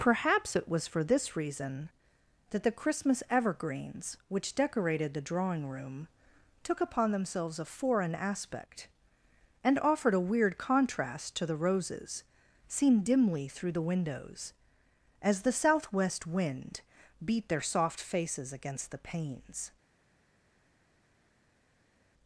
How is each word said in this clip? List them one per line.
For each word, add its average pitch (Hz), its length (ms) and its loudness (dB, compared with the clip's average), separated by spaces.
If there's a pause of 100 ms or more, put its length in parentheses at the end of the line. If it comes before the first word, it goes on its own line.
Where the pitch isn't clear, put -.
Perhaps 311 540 4
it - 120 0
was 165 200 -2
for 160 160 -2
this 156 320 2
reason 143 560 -6 (580)
that 208 140 -2
the 233 80 6
Christmas 277 580 0
evergreens 170 880 -2 (120)
which 190 260 -4
decorated 165 580 0
the 151 80 -4
drawing 170 460 -2
room 135 400 -10 (560)
took - 180 -2
upon 226 300 2
themselves 170 480 -2
a 160 60 -4
foreign 202 500 0
aspect, - 720 -6 (760)
and 269 140 4
offered 285 380 2
a 180 120 2
weird 208 300 2
contrast 156 760 0
to 185 100 -2
the 160 100 -2
roses, 180 680 -2 (440)
seen 247 360 6
dimly 196 440 4
through 175 260 -4
the 165 160 0
windows, 170 640 -4 (680)
as 196 220 2
the 254 80 4
southwest 247 760 2
wind 160 560 -2 (420)
beat 220 240 0
their 151 140 0
soft - 380 0
faces 165 520 -4
against 139 380 -8
the 139 100 -10
panes. - 720 -8 (2500)